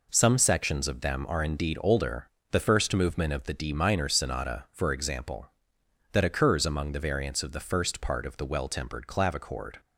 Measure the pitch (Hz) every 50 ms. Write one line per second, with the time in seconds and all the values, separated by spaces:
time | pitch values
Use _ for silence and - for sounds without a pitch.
0 | _ _ - - - 117 123 131 - - 90 80 - - 78 71 69 76 65 60
1 | - 71 67 67 69 - 85 80 78 78 78 76 85 80 78 - - 95 113 110
2 | 80 60 58 62 - _ _ _ _ _ - 92 - - 110 104 - - - 98
3 | 90 85 - - 85 76 73 69 - - 73 - 80 76 71 73 82 101 107 85
4 | 71 69 - - - 64 62 64 64 65 58 58 - _ _ - 92 76 67 65
5 | 69 73 69 62 62 - 69 52 52 _ _ _ _ _ _ _ _ _ _ _
6 | _ _ - 107 90 85 - - 151 143 95 73 - 82 73 71 71 73 71 71
7 | 73 76 69 69 67 69 67 - - 73 78 78 - - 95 90 87 - - -
8 | - - 73 60 62 65 - - 73 67 76 71 65 67 - - 67 - - 58
9 | - - - 98 95 90 76 71 - - 67 53 52 55 - - _ _ _